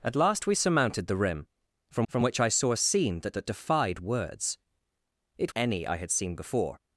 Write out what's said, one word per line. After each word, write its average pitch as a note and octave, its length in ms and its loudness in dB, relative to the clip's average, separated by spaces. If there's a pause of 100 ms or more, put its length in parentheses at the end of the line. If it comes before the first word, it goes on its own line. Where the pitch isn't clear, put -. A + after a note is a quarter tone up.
At B2 120 -2
last F3+ 320 2
we G3+ 80 2
surmounted C3+ 520 2
the G2+ 80 2
rim, F2+ 320 0 (420)
from A#2 180 0
from A#2+ 160 0
which B2 180 0
I A2+ 80 4
saw A#2+ 240 2
a A2+ 40 0
scene A2 440 0
that - 140 -6
that - 140 -6
defied A2 540 -2
words. G2 580 -4 (800)
It - 180 -2
any A2+ 320 0
I E2+ 100 -2
had F2 140 -6
seen F2 240 -2
before. E2 440 -2 (180)